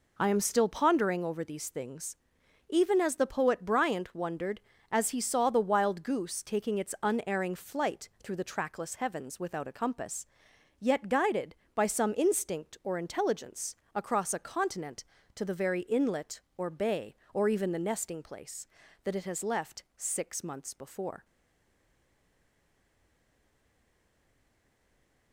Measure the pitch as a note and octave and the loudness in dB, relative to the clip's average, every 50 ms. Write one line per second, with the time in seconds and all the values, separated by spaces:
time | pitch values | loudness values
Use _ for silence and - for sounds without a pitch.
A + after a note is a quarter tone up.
0 | _ _ _ - F#3 G3+ G#3 G#3 G3+ - - A#3+ A3+ G#3 - - C#4+ D#4+ F4 C#4+ | _ _ _ 0 2 4 4 4 2 2 4 4 4 4 2 4 4 6 6 6
1 | G#3+ F#3+ F3+ F3 F3 E3 D#3+ E3 D#3+ D#3 D3+ D3+ - - _ D3+ B2+ B2 C3+ D#3 | 4 2 2 0 -2 -2 -2 -4 -6 -6 -6 -8 -8 -8 _ -6 -8 -6 -10 -10
2 | - - - _ _ _ _ _ _ _ _ _ _ - - E4+ F4+ F4 F#4+ F#4 | -10 -12 -12 _ _ _ _ _ _ _ _ _ _ 2 4 4 4 6 4 4
3 | F4 D#4 B3+ - C4 C4 - C4+ C4 B3 A#3+ - F#3 F#3 G#3+ B3 D#4 E4 G#3+ F3+ | 4 2 4 2 0 2 2 4 4 4 4 2 0 2 4 4 4 4 2 0
4 | F#3 - - E3+ F3 E3+ E3+ D#3+ F3 F#3+ G#3+ - _ _ _ _ _ _ G#3 A3+ | -2 -6 -4 -4 -2 -2 -2 -2 -4 -4 -4 -6 _ _ _ _ _ _ 2 2
5 | A3 - - B3 A3 - - B3 A#3 C4 A#3 A#3+ G#3 F#3 G#3 G3+ G3+ G3+ F#3+ F3 | 2 2 -2 -2 -2 2 2 4 4 6 4 4 4 6 4 4 4 4 2 -2
6 | D#3+ - C#4 A#3 E3+ F3 - - - - G#3+ G#3+ - A#3 G#3+ G3 F#3+ - - - | -2 -2 -2 -2 -2 -4 -6 -8 -6 -4 -4 -2 0 0 -2 -2 -2 -4 -6 -2
7 | - G#3 A3 A#3 - G3 G3 F#3+ F#3+ F3+ F3+ - - - - C#4+ D4+ G#3+ - - | 0 2 2 2 0 0 -2 0 0 -2 -2 -6 -8 -8 -2 0 0 0 0 -4
8 | - - _ _ - - F#3+ E3+ F3 - - - E3 D#3 - - E3 - - - | -14 -18 _ _ -8 -6 -4 -4 -4 -4 -4 -4 -4 -4 -4 -8 -8 -8 -4 -4
9 | B3+ B3+ F3+ D3+ C3+ B2+ - - F3+ F3 - D#3 C#3+ - - - A#3 B3+ A#3+ - | -4 -2 -2 -6 -8 -8 -6 -6 -6 -4 -4 -6 -6 -6 -4 -2 -2 -2 -2 -4
10 | F#2 - - - - _ _ _ _ - _ _ _ _ _ _ G3+ A#3+ C4+ C#4 | -8 -8 -8 -10 -10 _ _ _ _ -20 _ _ _ _ _ _ 2 2 2 2
11 | A3 F#3+ A#3+ C4+ F4 G#4+ D4 F#3 B2+ D#3+ - _ _ _ _ - G#3+ G#3 - - | 2 0 2 2 2 2 2 0 -4 -6 -14 _ _ _ _ 0 2 2 2 0
12 | A3 G#3+ G#3 - D#4 F#4+ F#4 - - - F#3 D3+ D#3 _ - - _ G3+ F#3 F3 | 0 2 2 4 4 4 4 2 -2 -4 -6 -8 -8 _ -20 -10 _ -4 -2 -2
13 | E3+ E3+ - E4 G#4 F#4 A3 - B2+ - - - - - - _ _ _ _ G#3 | -4 -4 -2 0 2 2 0 0 -4 -14 -10 -8 -10 -10 -10 _ _ _ _ -6
14 | - - A#3+ G3+ F3+ - F3 E3+ _ - - E4+ G4 F#4+ - F#3+ D#3 D3 B2 - | -2 0 0 0 0 0 -4 -4 _ -6 -2 -2 -2 -2 -2 -6 -8 -8 -10 -14
15 | - _ _ _ _ _ _ - G#3+ F#3 F#3+ E3+ F#3+ F#3 F3+ F3+ F3+ - A3 B3+ | -18 _ _ _ _ _ _ -6 -4 -4 0 0 0 2 2 0 0 2 2 4
16 | C#4+ B3 F3+ D3 D3+ - - - _ _ _ - F3+ F3 D#3+ D3 G3+ A3+ G#3 D#3+ | 4 2 2 -2 -4 -8 -14 -16 _ _ _ -4 -4 -4 -2 0 0 0 0 0
17 | G#2+ G#2 - _ _ - - G3 G#3 G#3+ A3 G3 G3 F#3 E3+ E3+ E3+ G3+ A3 - | -4 -8 -14 _ _ -6 0 2 4 4 4 2 2 0 0 0 0 -2 -2 -2
18 | - - E3+ D#3+ D3+ - C3+ - - - - - - _ _ - - - - _ | -4 -6 -8 -10 -10 -12 -14 -14 -12 -14 -14 -14 -14 _ _ -20 -20 -20 -20 _
19 | _ G3+ F#3 G3 F3+ F#3+ F3+ - - G#3+ A#3 G3 D#3 - - - _ _ _ _ | _ -4 -4 -4 -4 -4 -6 -4 -2 0 0 -2 -2 -4 -12 -20 _ _ _ _
20 | - - - - E3+ _ - - - E3+ C#3 C3+ - - - _ C#3 - - - | -4 -2 -2 -2 -4 _ -6 -8 -6 -6 -8 -8 -10 -12 -12 _ -16 -12 -8 -6
21 | F#3+ F3 - - _ _ _ _ _ _ _ _ _ _ _ _ _ _ _ _ | -6 -6 -6 -8 _ _ _ _ _ _ _ _ _ _ _ _ _ _ _ _
22 | _ _ _ _ _ _ _ _ _ _ _ _ _ _ _ _ _ _ _ _ | _ _ _ _ _ _ _ _ _ _ _ _ _ _ _ _ _ _ _ _
23 | _ _ _ _ _ _ _ _ _ _ _ _ _ _ _ _ _ _ _ _ | _ _ _ _ _ _ _ _ _ _ _ _ _ _ _ _ _ _ _ _
24 | _ _ _ _ _ _ _ _ _ _ _ _ _ _ _ _ _ _ _ _ | _ _ _ _ _ _ _ _ _ _ _ _ _ _ _ _ _ _ _ _
25 | _ _ _ _ _ _ | _ _ _ _ _ _